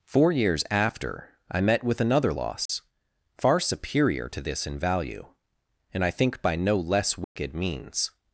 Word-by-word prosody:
Four 155 +6 +5
years 100 - +2
after, 105 +1 -1 0.2
I 90 - -1
met 110 +5 +4
with 120 0 0
another 125 - +3
loss, 70 -4 -3 0.6
far - - +4
superior - - +1
to - - -8
this - - -3
in 70 0 -7
value, 90 0 -2 0.7
and 95 - -1
I 90 - +2
think 130 +5 0
by 85 - +1
no 100 +5 +2
less 95 +3 +1
wicked - - -8
means. 90 +1 -2
100 Hz, 160 wpm, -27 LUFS, 90-120 Hz, 0.7 s, Four